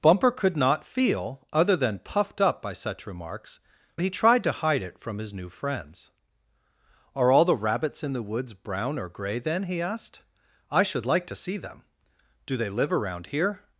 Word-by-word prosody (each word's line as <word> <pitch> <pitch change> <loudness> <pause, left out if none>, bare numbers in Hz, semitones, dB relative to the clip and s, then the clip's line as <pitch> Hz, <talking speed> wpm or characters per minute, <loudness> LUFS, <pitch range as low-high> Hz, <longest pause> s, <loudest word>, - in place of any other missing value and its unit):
Bumper 190 +11 +7
could 190 -9 0
not 135 +2 +3
feel 135 - -1
other 170 +6 +5
than 120 - 0
puffed 205 0 -2
up 195 - +4
by 105 -3 -6
such 105 +1 -6
remarks, 85 -5 -10 0.4
he 185 +2 +1
tried 230 +6 +6
to - - +3
hide 155 -5 +1
it 90 -2 -10
from 110 -3 -7
his 110 -1 -7
new 90 -2 -9
friends. 90 - -6 1.0
"Are 130 -1 +4
all 135 +5 +8
the 175 - +4
rabbits 110 +7 -1
in 145 -2 -3
the 125 -3 -3
woods 115 +3 -5
brown 105 +7 -4
or 90 - -5
gray, 100 +5 -4
then?" 160 +10 -2
he 180 -2 -3
asked. 210 +7 -5 0.5
"I - - +6
should - - -1
like 175 - +2
to - - -7
see 185 +3 -3
them. 205 - -11 0.6
Do 130 - -2
they 115 -4 -2
live 120 +8 0
around 90 -3 -2
here?" 185 +7 -1
130 Hz, 190 wpm, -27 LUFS, -, 1.0 s, all